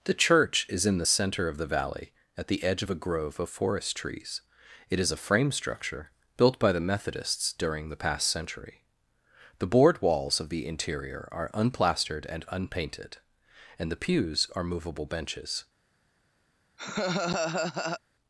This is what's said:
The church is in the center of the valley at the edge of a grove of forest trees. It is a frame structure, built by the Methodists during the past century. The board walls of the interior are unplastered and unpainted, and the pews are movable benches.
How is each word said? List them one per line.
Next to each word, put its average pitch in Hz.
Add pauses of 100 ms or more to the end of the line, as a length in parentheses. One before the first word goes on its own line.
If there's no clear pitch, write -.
The 185
church -
is 98
in 98
the 82
center 95
of 73
the 80
valley 69 (240)
at 87
the 98
edge 92
of 98
a 92
grove 78
of 85
forest -
trees. - (500)
It 92
is 85
a 76
frame 117
structure, - (260)
built 123
by 104
the 87
Methodists -
during 78
the 73
past 76
century. - (760)
The 101
board 131
walls 73
of 76
the 82
interior 69
are 82
unplastered 90
and 80
unpainted, - (600)
and 85
the -
pews 101
are 90
movable 82
benches. - (2750)